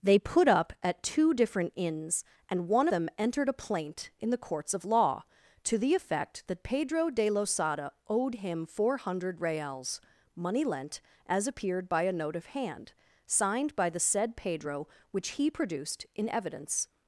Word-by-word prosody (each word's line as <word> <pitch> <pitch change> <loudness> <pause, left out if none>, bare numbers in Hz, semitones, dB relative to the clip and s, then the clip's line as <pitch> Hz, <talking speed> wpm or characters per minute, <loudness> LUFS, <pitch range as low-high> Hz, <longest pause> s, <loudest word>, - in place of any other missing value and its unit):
They 200 0 +9
put 340 - +4
up - - +6
at - - -1
two 315 +1 +5
different 220 - +1
inns, 165 -2 -1 0.3
and 180 -3 -1
one 245 - +5
them 165 -1 +1
entered 245 +6 +1
a 275 - +3
plaint 160 -11 -5
in 225 - -2
the 245 - +2
courts 155 -4 -3
of 190 -3 -4
law, 225 +3 +4 0.4
to 225 - +3
the 270 - +4
effect 380 - -3
that 185 -1 -6
Pedro 315 +5 0
de 225 -7 +2
Losada 190 -9 +1 0.2
owed 240 +3 +1
him 170 -6 -5
four 220 +10 +1
hundred 185 -4 -4
reals, 145 -6 -3 0.4
money 180 - 0
lent, 150 - -4 0.3
as 195 +7 +1
appeared 185 -8 -3
by 165 -1 +2
a 190 - +2
note 155 -2 -3
of 170 - -7
hand, 275 -2 -7 0.3
signed 245 +9 +3
by 175 - +2
the 175 +1 -6
said 220 +6 +4
Pedro, 150 -5 -5 0.2
which 195 -3 -3
he 295 +2 +1
produced 160 - -4
in 215 +2 -2
evidence. 230 - -2
195 Hz, 170 wpm, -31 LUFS, 170-240 Hz, 0.4 s, They